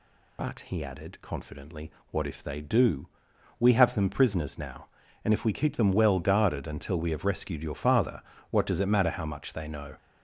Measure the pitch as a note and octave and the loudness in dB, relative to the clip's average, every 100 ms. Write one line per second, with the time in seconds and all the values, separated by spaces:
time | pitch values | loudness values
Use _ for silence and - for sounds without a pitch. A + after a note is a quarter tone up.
0 | _ _ _ - B2+ - - F2+ C#2+ C2 | _ _ _ -8 -8 -8 -8 -6 -6 -8
1 | D#2+ - - D#2 - D2 D2 D2+ D#2+ - | -12 -14 -8 -8 -8 -14 -12 -10 -12 -14
2 | _ D#2+ C#2+ - - D2 D2+ A2+ B2 C#2+ | _ -4 -4 -6 -8 -8 0 4 4 2
3 | D#2+ _ _ _ _ _ A#2+ A#2+ B2 - | -8 _ _ _ _ _ 4 6 6 6
4 | G2 - B2+ F#2+ C#2+ - C#2 B1+ - _ | 0 4 2 2 -2 -6 -8 -10 -18 _
5 | _ _ - G#2 A2+ G2 D3 - G2+ F#2+ | _ _ 0 0 0 0 -2 2 2 4
6 | G#2+ F#2 F#2 G2+ G2+ C#2+ D2+ D2+ - F2 | 4 4 2 2 2 0 -4 -6 -2 -2
7 | E2+ D#2+ G2 F#2 - D#2+ D#2 D2 B2+ B2+ | 0 0 -2 -2 -6 -6 -4 -2 2 2
8 | E2+ - - - _ G#2+ G2 F2 F#2+ G#2 | 0 -6 -18 -20 _ 0 2 0 2 2
9 | E2+ - D#2+ D2 - E2 D#2 D2+ C#2+ C2 | 2 -2 -6 -6 -8 -8 -8 -8 -10 -14
10 | _ _ | _ _